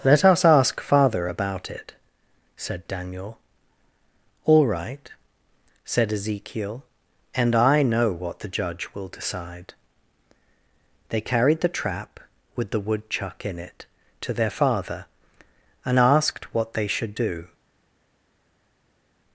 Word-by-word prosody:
Let 145 +7 +6
us 185 -1 +7
ask 155 -6 +6
father 125 -12 +3
about 95 +1 -4
it," - - -11 0.6
said 85 - -7
Daniel." 95 +3 -8 1.1
All 155 -2 +7
right," 115 +7 -5 0.7
said 115 -3 +1
Ezekiel;" 105 +3 -5 0.5
and 120 -1 +2
I 135 +6 +6
know 115 -4 +2
what 90 -1 -7
the - - -8
judge 90 -2 -5
will 100 -1 -8
decide." 90 0 -8 1.4
They 110 - -1
carried 125 +7 +2
the 175 - +3
trap, 105 - -5 0.4
with 120 -5 -4
the 110 - 0
woodchuck 105 -2 -4
in 95 -4 -5
it, 85 +1 -13 0.4
to - - -3
their - - 0
father, - - -1 0.8
and 125 0 +1
asked 140 +5 +4
what 115 0 -2
they 105 -2 -1
should 105 +1 -3
do. 90 -8 -3
110 Hz, 120 wpm, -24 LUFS, 95-125 Hz, 1.4 s, us